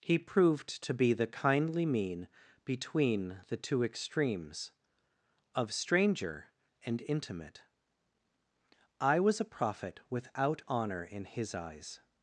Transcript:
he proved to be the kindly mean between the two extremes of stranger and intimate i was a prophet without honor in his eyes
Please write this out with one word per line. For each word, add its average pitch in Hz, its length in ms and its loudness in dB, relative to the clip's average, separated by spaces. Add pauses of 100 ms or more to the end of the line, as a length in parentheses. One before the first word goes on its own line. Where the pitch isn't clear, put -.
he 170 160 2
proved 170 640 2
to 139 120 -4
be 120 200 4
the 113 140 2
kindly 160 580 2
mean 92 420 -2 (360)
between 117 840 0
the 113 80 -2
two 123 260 0
extremes 107 880 -4 (840)
of 117 200 -2
stranger 175 760 0 (380)
and 117 160 -2
intimate 95 600 -6 (1400)
i 143 200 4
was 208 200 2
a 214 60 -2
prophet - 540 -4 (100)
without 135 580 -2
honor 107 340 -2
in 98 220 -10
his 110 300 -6
eyes 80 460 -12 (220)